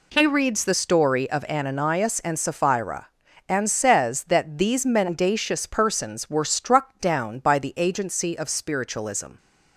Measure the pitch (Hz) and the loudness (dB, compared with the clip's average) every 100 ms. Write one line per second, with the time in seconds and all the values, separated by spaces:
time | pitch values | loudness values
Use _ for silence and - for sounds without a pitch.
0 | _ 294 302 285 269 208 - 180 - 170 | _ 2 4 4 2 0 0 -2 4 4
1 | 143 131 131 147 - 151 139 135 151 165 | 4 2 0 -4 -2 -4 -2 -2 -2 0
2 | 220 - 170 160 - - 147 123 95 71 | -2 -2 -4 -4 -6 0 2 2 -2 -10
3 | - _ _ - - 196 208 - 262 196 | -12 _ _ -20 -4 -2 0 2 4 6
4 | 120 131 - 170 156 147 202 254 262 226 | 4 -4 2 0 0 -2 0 0 0 2
5 | 180 160 180 214 - 160 - - 214 - | 0 0 0 0 -2 -6 -4 -2 0 -2
6 | 110 110 - 151 151 - - 254 - _ | -6 -10 -4 -2 0 -4 2 2 2 _
7 | 185 151 113 123 147 143 139 - 175 190 | -2 0 -2 -2 2 2 0 -4 -4 -2
8 | 190 - 175 165 151 - - 143 120 117 | -6 -4 -6 -6 -6 -6 -4 -4 -4 -6
9 | 107 101 71 - _ _ _ | -6 -8 -10 -18 _ _ _